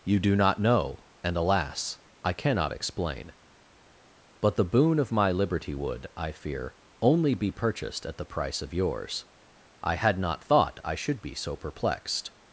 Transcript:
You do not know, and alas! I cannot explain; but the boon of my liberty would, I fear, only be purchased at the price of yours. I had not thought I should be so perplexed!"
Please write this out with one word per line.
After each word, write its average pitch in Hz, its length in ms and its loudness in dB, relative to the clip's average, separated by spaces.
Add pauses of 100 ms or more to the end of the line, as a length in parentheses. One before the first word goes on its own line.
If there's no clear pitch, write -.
You 98 160 2
do 98 160 4
not 98 240 4
know, 101 460 0 (180)
and 87 140 -2
alas! 85 600 0 (240)
I 90 100 0
cannot 92 380 0
explain; - 640 -6 (1080)
but 104 140 2
the - 100 4
boon 151 340 4
of 131 120 -2
my 104 200 4
liberty 90 440 0
would, 67 340 -4 (100)
I 80 160 -4
fear, 67 440 -6 (260)
only 147 320 4
be 98 160 0
purchased - 560 -4
at 71 100 -8
the - 80 -6
price 71 380 -4
of 76 100 -10
yours. 76 520 -2 (580)
I 85 120 0
had 95 240 2
not 87 260 -2
thought - 400 4
I 80 100 -2
should 135 260 -4
be 73 140 -10
so 82 220 -6
perplexed!" - 760 -6 (220)